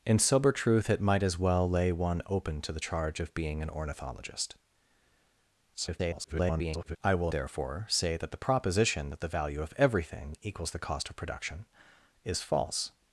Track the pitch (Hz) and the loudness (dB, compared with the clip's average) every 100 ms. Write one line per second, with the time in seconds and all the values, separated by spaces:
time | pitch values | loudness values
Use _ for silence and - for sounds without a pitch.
0 | - 110 - 135 139 - 120 113 107 104 | 4 4 6 6 4 4 4 4 4 2
1 | 101 98 95 85 92 90 90 90 90 85 | 4 4 4 2 4 4 4 4 4 2
2 | 87 85 - 98 - 76 - 80 - 85 | 0 0 0 -2 0 -4 -4 -6 -4 -2
3 | 78 - 82 - 78 76 78 76 78 - | -2 -4 -6 -4 -4 -4 -4 -4 -6 -6
4 | 65 - - - - - _ _ _ _ | -10 -10 -12 -8 -8 -10 _ _ _ _
5 | _ _ _ _ _ _ _ - - 87 | _ _ _ _ _ _ _ -8 -6 -2
6 | 87 85 - 82 90 82 82 82 - 82 | -2 -4 -6 0 2 2 -2 -4 -8 -4
7 | 98 92 85 78 67 - 65 76 110 - | 0 2 0 -2 -4 -6 -6 -8 -4 -2
8 | 85 82 - - - 131 98 90 113 - | 0 -2 -6 -6 0 0 2 2 2 2
9 | 71 73 85 85 73 73 78 - 139 107 | -6 -6 -4 -2 -4 -4 -6 2 4 4
10 | 80 - 71 76 104 - 82 87 - 76 | -4 -10 -12 -8 -10 -6 -8 -6 -6 -6
11 | - - - - - 87 - _ - _ | -6 -8 -8 -8 -8 -10 -16 _ -20 _
12 | _ _ - 87 - 71 - - - _ | _ _ -6 -4 0 0 0 -4 -6 _
13 | _ | _